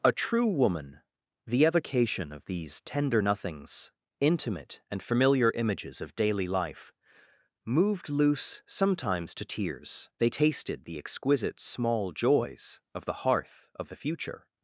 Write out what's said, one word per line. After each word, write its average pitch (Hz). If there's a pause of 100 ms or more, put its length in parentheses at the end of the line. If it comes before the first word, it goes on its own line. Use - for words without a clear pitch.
A 127
true 233
woman, 92 (440)
the 127
evocation 123
of 73
these 85
tender 135
nothings, 95 (300)
intimate 127
and 98
familiar 127
images 101
of 78
daily 101
life, 90 (720)
moved 175
Luce 147
sometimes 113
to -
tears. 78
They 120
tasted 135
the 80
exquisite 113
small 117
joys 117 (120)
of 92
the -
hearth -
of 87
the 92
future.... - (140)